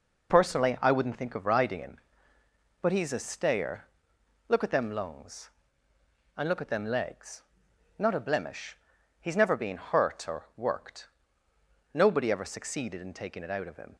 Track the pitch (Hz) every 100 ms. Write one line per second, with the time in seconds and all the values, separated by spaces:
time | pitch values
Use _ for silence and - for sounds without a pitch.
0 | _ _ _ 175 180 135 127 120 131 135
1 | 123 113 123 104 98 117 123 90 65 -
2 | _ _ _ _ _ _ _ _ 175 190
3 | 160 120 - - 165 113 67 82 - _
4 | _ _ _ _ _ 233 226 143 113 104
5 | 92 69 87 - - _ _ _ _ _
6 | _ _ _ - 151 180 147 110 107 123
7 | 98 - - - _ _ _ _ _ -
8 | 214 175 127 143 78 69 - - _ _
9 | _ _ 175 170 208 135 107 90 - 160
10 | 90 - - 80 - - 117 73 - -
11 | - _ _ _ _ _ _ _ _ 143
12 | 202 151 120 98 95 - - 156 117 90
13 | 92 90 98 95 85 98 85 78 -